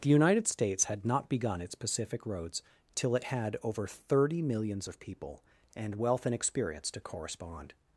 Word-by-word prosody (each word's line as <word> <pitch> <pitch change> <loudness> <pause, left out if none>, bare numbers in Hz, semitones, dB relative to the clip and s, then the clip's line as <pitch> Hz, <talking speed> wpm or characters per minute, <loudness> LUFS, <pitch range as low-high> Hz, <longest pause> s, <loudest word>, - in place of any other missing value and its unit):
The 145 - +1
United 180 +10 +8
States 95 - +4
had 105 -1 -6
not 130 +4 +1
begun 120 -9 0
its 90 +2 -8
Pacific 115 +1 -2
roads 90 -7 -5 0.3
till 125 -2 +2
it 125 - 0
had 115 -5 -2
over 110 -2 -3
thirty 145 - +2
millions 110 -8 -2
of - - -12
people, - - -12 0.3
and 105 -2 -6
wealth 120 +3 +2
and 125 - +1
experience 115 - -1
to - - -9
correspond. - - -10
115 Hz, 175 wpm, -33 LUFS, 105-135 Hz, 0.3 s, United